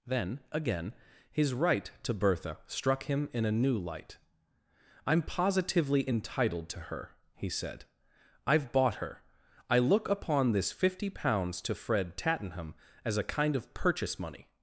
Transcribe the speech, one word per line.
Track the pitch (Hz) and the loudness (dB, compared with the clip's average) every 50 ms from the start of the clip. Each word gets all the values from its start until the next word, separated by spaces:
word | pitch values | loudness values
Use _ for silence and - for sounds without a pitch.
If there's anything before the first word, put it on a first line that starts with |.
| _ | _
Then, | 120 127 127 92 90 120 143 - _ | -2 -2 0 0 -2 -4 -6 -10 _
again, | - 160 156 135 95 85 82 101 - - - - - - _ _ | -6 -2 0 0 -2 -2 -4 -6 -10 -12 -20 -20 -20 -20 _ _
his | _ - 151 139 127 | _ 0 0 2 2
right | 120 156 175 147 101 - - - - - | 0 2 2 2 0 -2 -8 -18 -8 -4
to | - 113 | -4 -2
Bertha | 95 104 98 92 82 - 82 76 - - | 2 4 2 2 2 -2 -8 -8 -8 -12
struck | - - - - 135 135 135 - | -10 -10 -2 0 0 0 0 -2
him | - 143 139 147 - | -4 -2 -2 -2 -2
in | - 120 110 | -2 0 0
a | 110 | 2
new | 107 110 127 139 127 | 2 2 2 2 2
light." | 104 87 85 80 78 - - - - _ _ _ _ _ _ _ _ _ _ _ _ _ _ - - _ | 0 -2 -4 -6 -8 -10 -14 -20 -20 _ _ _ _ _ _ _ _ _ _ _ _ _ _ -20 -8 _
I'm | - 151 170 | 2 2 2
positively | 160 - - - 180 202 185 185 180 - - 180 151 135 139 139 135 - | 2 0 0 2 2 2 2 2 0 2 0 0 2 4 2 2 2 2
entitled | 120 113 - - - - 127 107 87 85 82 - | 0 -2 -2 -4 0 0 0 2 0 -2 -6 -8
to | - - | -10 -10
her," | 78 - - 67 - - - _ _ _ _ | -8 -8 -8 -8 -8 -12 -16 _ _ _ _
he | - - 90 | -6 -6 -4
said." | - - - 80 - - - _ _ _ _ _ _ _ _ _ _ _ _ | -4 -4 -6 -6 -8 -10 -16 _ _ _ _ _ _ _ _ _ _ _ _
I've | - 143 160 139 120 | 2 2 2 2 2
bought | - 135 131 120 104 | 2 4 4 4 2
her. | - - 76 - - _ - _ _ _ _ _ - _ - | -2 -8 -8 -10 -16 _ -20 _ _ _ _ _ -20 _ 2
I | 120 123 | 4 4
look | 123 131 190 214 214 - | 6 6 4 4 4 0
upon | 196 196 - - 151 139 131 120 | -2 -2 0 0 2 4 4 4
this | 104 98 92 - | 4 2 0 -2
fifty | - - - 185 185 - 202 196 | -2 0 0 0 0 0 -6 -6
pounds | - - - 143 113 101 90 90 87 - | -6 -2 0 2 2 2 0 0 -4 -4
to | - - 107 | -4 -4 -6
Fred | - - - 113 101 92 87 - | -4 -2 0 0 0 0 -2 -6
Tattenham | - - 165 165 - 107 92 82 87 82 80 - - - - - - | -4 -2 -2 -2 -2 -4 -8 -6 -8 -8 -8 -10 -14 -20 -20 -20 -8
as | _ 117 104 | _ -2 0
a | 104 98 - | 0 -2 -2
kind | - - 151 151 147 | -2 0 0 0 0
of | 127 - - _ | -2 -4 -6 _
purchase | - - 180 165 - - - - - | 0 0 0 0 0 -4 -6 -4 -6
money. | 90 80 73 - - _ _ _ | -8 -8 -8 -14 -20 _ _ _